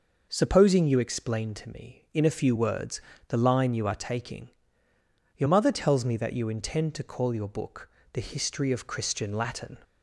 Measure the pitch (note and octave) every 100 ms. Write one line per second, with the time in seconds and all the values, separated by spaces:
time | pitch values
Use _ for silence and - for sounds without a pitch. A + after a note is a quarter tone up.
0 | _ _ _ - D3+ F#3 G3+ F#3 D#3 C3
1 | A#2+ - - A2+ A2 G#2+ A2+ - A#2 -
2 | _ D#3+ D3+ - C3 A2+ A2 G2 A2+ -
3 | - - _ A#2+ B2 C3 C3 A2+ G#2 G2+
4 | - B2 A#2+ - A#2 _ _ _ _ _
5 | _ _ _ _ C#3 F#3+ C4 - - C#3
6 | B2 A2+ A#2 B2 A2 A2 - D#3 D#3+ -
7 | - - B2 A2+ G#2 G#2+ G2+ - - _
8 | _ - - D3 - - C#3 A#2+ - -
9 | - - G#2 G#2 A#2+ - - A#2+ _ _